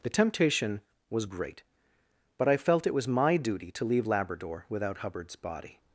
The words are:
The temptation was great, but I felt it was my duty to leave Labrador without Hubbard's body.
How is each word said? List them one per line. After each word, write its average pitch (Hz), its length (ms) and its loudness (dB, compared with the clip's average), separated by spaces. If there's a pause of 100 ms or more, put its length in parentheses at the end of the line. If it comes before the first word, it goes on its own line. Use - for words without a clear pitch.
The 123 60 -4
temptation 147 720 2 (280)
was 113 160 -2
great, 87 400 -8 (760)
but 127 120 2
I 139 80 6
felt 170 300 2
it - 80 0
was 127 140 0
my 139 280 4
duty 104 360 -2
to - 120 -4
leave 113 240 2
Labrador 90 640 -2
without 101 300 -4
Hubbard's 87 380 -10
body. 80 440 -12 (140)